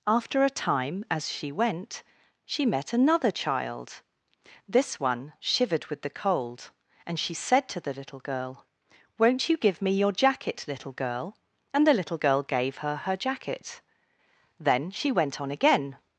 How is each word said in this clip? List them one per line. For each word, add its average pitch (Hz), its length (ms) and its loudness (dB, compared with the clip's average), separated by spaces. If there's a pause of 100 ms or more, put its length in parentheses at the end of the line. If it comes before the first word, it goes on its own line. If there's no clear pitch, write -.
After 240 360 2
a 277 60 4
time, 160 640 -2
as 156 180 -2
she - 220 -8
went, 180 500 -4 (420)
she - 220 -4
met 147 260 0
another 277 380 4
child. 123 720 -4 (680)
This 233 320 2
one 131 400 -2
shivered - 460 0
with - 160 -6
the - 80 -6
cold, 127 640 -2 (340)
and 165 140 -4
she - 160 -4
said - 340 2
to - 100 -8
the 143 140 -4
little 135 260 -12
girl, 131 460 -6 (540)
"Won't 254 280 4
you 320 100 2
give 196 240 2
me 190 100 2
your 196 200 2
jacket, - 560 0
little 135 240 -8
girl?" 127 460 -6 (360)
And 302 120 4
the 302 80 6
little 180 240 0
girl 139 260 4
gave 131 340 -2
her 147 180 -2
her 190 220 -4
jacket. - 640 -8 (760)
Then 143 320 2
she 277 220 -2
went 156 280 0
on 139 120 -4
again. 147 460 2 (200)